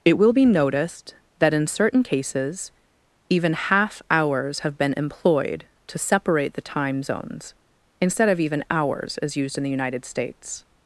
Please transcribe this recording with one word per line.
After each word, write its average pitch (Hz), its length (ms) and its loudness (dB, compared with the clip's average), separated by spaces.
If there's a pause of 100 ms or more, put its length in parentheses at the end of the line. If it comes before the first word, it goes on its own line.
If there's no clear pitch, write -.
It 165 140 6
will 214 160 6
be 262 140 6
noticed 147 640 2 (240)
that 156 160 4
in 151 140 0
certain 226 360 2
cases 139 720 -4 (580)
even 170 240 2
half 202 560 0
hours 147 500 0
have 147 180 -4
been 139 180 0
employed 151 720 -2 (220)
to - 100 -10
separate 165 560 0
the - 80 -8
time 135 420 -4
zones, - 500 -8 (480)
instead 196 280 2
of 180 100 2
even 151 300 -2
hours 156 480 -2
as 147 180 -4
used 139 220 -4
in 139 60 -4
the 139 120 -2
United 131 300 -4
States. - 600 -8 (180)